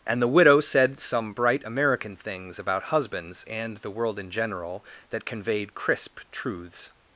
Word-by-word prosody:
And 120 +2 0
the 120 - +4
widow 145 +1 +9
said 135 -1 +3
some 115 -6 -2
bright 120 +3 +2
American 115 -3 0
things 90 -1 -9
about 95 +9 -3
husbands 95 - -2
and 110 -1 -6
the 105 - -10
world 110 0 -3
in 95 -2 -10
general 95 -2 -5 0.3
that - - -6
conveyed 105 -1 -4
crisp - - -2
truths. 85 0 -8
110 Hz, 160 wpm, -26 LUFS, 95-120 Hz, 0.3 s, widow